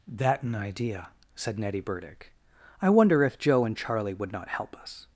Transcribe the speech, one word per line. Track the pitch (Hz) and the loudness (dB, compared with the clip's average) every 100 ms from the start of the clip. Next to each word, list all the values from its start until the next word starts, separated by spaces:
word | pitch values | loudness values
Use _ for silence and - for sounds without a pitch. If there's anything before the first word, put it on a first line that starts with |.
| - | -14
That | 107 131 135 | -2 0 0
an | 120 | -2
idea!" | 110 101 95 117 95 - _ _ | -4 -6 -4 -4 -4 -12 _ _
said | - - 104 | -10 -8 -4
Nettie | 101 98 | -4 -4
Burdick." | 92 90 82 - - _ _ _ - _ | -6 -8 -10 -18 -20 _ _ _ -20 _
I | 190 | 4
wonder | 214 214 151 | 6 8 6
if | 143 - | 4 2
Joe | 147 131 | 2 4
and | 117 110 | 2 -2
Charlie | - 113 101 | -4 -2 -2
would | 95 98 | -4 -6
not | 95 - | -8 -8
help | - 107 | -8 -8
us?" | - - - - | -12 -18 -18 -20